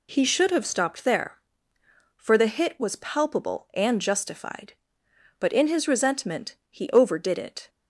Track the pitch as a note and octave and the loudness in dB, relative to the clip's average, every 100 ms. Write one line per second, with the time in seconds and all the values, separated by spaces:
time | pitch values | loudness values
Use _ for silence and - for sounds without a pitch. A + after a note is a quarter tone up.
0 | _ - C4+ - F#4 E4+ G#3+ - E3+ - | _ 0 0 2 2 2 -2 -2 -4 -2
1 | C4 G#3 - - _ _ _ _ _ _ | -2 -2 -4 -14 _ _ _ _ _ _
2 | _ _ - A3 A3 A3 E4 - G#3+ - | _ _ 2 4 4 2 -2 -2 -6 -6
3 | - - D4+ G3+ - F#2 _ - G#3+ A3+ | -6 -2 0 -2 -4 -8 _ -2 0 0
4 | F#3 G3+ - - - - - _ _ _ | 0 -4 -6 -12 -12 -14 -16 _ _ _
5 | _ _ _ _ F3+ - D4+ E4 D#4 C4 | _ _ _ _ 0 2 2 2 0 2
6 | C4+ C#4 F3+ D#3 - - _ - - - | 2 0 -6 -8 -10 -18 _ -10 4 6
7 | A#3 D#3+ F#3 F3 G2+ - - _ | 6 0 -2 -4 -6 -14 -20 _